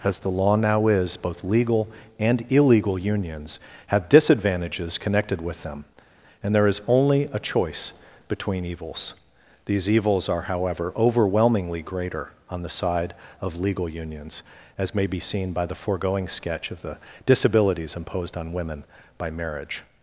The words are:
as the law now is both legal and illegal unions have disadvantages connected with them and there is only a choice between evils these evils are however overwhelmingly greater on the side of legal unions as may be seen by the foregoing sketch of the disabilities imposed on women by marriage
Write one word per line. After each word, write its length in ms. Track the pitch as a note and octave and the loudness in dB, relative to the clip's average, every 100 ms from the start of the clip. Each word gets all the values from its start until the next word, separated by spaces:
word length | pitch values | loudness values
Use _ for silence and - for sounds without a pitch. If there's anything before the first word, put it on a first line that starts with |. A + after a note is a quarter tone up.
as 160 | G2+ F#2+ | -2 -2
the 100 | G2 | -4
law 260 | F#2 G2 | 2 2
now 320 | G#2+ A2 G#2+ A2 | 4 2 2 4
is 300 | G2+ F2+ - | 2 0 -4
both 260 | F2+ E2+ | -8 -6
legal 440 | F#2 A2+ A#2+ A2+ G#2+ - - - | 0 0 2 0 -2 -10 -20 -2
and 260 | A2 A#2+ A#2 | 0 0 2
illegal 460 | C3 C#3+ A2+ G2+ F#2 | 4 6 6 4 -2
unions 600 | G2 G#2+ F2 D#2 D2+ - - - - | -2 -2 -4 -8 -10 -12 -14 -20 -2
have 220 | G#2 E2+ | -2 8
disadvantages 880 | D3 - B2+ G2 F2+ E2+ - E2+ - | 8 8 4 4 0 -4 -6 -6 -4
connected 440 | G#2 G2+ G#2 F2+ | 0 0 0 -4
with 220 | E2+ E2 | -4 -8
them 240 | D#2+ C#2+ - - _ _ _ _ | -10 -12 -16 -20 _ _ _ _
and 120 | G2+ | 2
there 120 | G#2 G#2 | 4 4
is 160 | F#2+ - | 2 2
only 420 | B2+ C#3 C#3 C#3+ | 4 4 2 0
a 60 | G#2+ | -6
choice 540 | - A#2+ E2+ - - - - - _ | -2 -2 -2 -4 -10 -14 -20 -20 _
between 380 | G#2 - F#2 F2 | -6 -4 -4 -4
evils 480 | E2+ D#2+ - - - _ _ _ _ | -8 -10 -8 -10 -12 _ _ _ _
these 240 | - G2+ F2+ | -4 -2 2
evils 400 | A2 G#2 G2 - | 2 4 0 0
are 140 | E2+ | -4
however 500 | E2 F2+ F2+ F2 F2 | -2 -4 -2 -4 -6
overwhelmingly 880 | - A#2 A#2 G2+ G2+ A#2 A2+ F2 E2+ | 2 2 4 2 4 4 2 -2 -6
greater 520 | D#2+ F#2 F2+ D#2+ C#2+ - _ | -6 -6 -4 -6 -10 -16 _
on 100 | F2+ | -8
the 80 | F2 | -6
side 460 | - F2+ F2 F2 - - - | -4 -2 -2 -4 -8 -20 -8
of 160 | F#2+ E2 | -8 -2
legal 320 | G2 F#2 E2+ | -2 -2 -4
unions 540 | D#2+ D#2+ D#2 D2+ - - - - - | -6 -10 -10 -10 -12 -14 -20 -18 -6
as 180 | G2 | -4
may 120 | G#2+ G2 | 0 -2
be 120 | F2+ | -2
seen 340 | - G2+ F#2 | -4 -4 -4
by 120 | F2 | -4
the 100 | F2 | -4
foregoing 540 | - - F#2 F#2+ G2 F2+ | -4 -4 -2 0 -2 -4
sketch 420 | - F2 D#2+ - | -6 -6 -8 -8
of 120 | F2 | -10
the 160 | D#2 D2 - - | -12 -12 -18 -6
disabilities 680 | - B2+ A#2+ A2 G2+ E2+ D#2+ | 2 4 6 4 4 0 -6
imposed 400 | F2 E2 F#2 F2 | -8 -8 -8 -6
on 160 | F2+ E2 | -8 -6
women 320 | F2 E2 D2+ - - - _ | -6 -6 -8 -14 -20 -20 _
by 140 | E2+ | -8
marriage 520 | D#2+ E2 D2 C#2+ - - _ | -6 -6 -8 -10 -14 -14 _